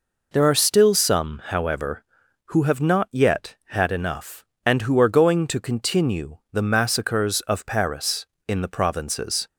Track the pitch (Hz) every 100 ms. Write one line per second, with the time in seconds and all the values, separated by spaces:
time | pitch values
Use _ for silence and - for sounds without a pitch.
0 | _ _ _ 139 147 143 - 208 214 202
1 | - 92 78 76 - 90 82 73 71 76
2 | _ _ _ _ _ 165 147 131 156 185
3 | - 127 127 80 - _ _ 104 92 92
4 | 90 71 - - _ _ 120 127 113 127
5 | 120 143 165 170 160 127 - 120 - 185
6 | 151 87 71 78 _ 104 104 110 117 -
7 | - 110 104 101 - 101 - 110 87 71
8 | - - - _ - 98 90 - 90 82
9 | 73 - - - -